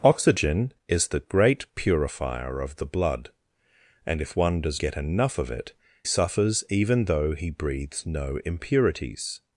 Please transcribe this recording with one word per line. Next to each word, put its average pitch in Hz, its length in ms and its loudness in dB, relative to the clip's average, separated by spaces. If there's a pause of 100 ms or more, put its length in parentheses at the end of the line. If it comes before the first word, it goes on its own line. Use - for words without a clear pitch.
Oxygen 107 680 4 (140)
is - 220 2
the 76 100 -2
great 107 460 2 (100)
purifier 65 840 -2
of 67 180 -6
the 71 100 -6
blood, 71 420 -2 (760)
and 80 160 -2
if - 160 -6
one 87 240 4
does 76 220 -2
get 73 180 -4
enough 85 420 -2
of 65 140 -4
it - 220 -10 (300)
suffers 104 680 0
even 104 340 2
though 78 300 2
he 80 160 -6
breathes 71 560 -6
no 71 400 -4
impurities. 87 920 -2 (160)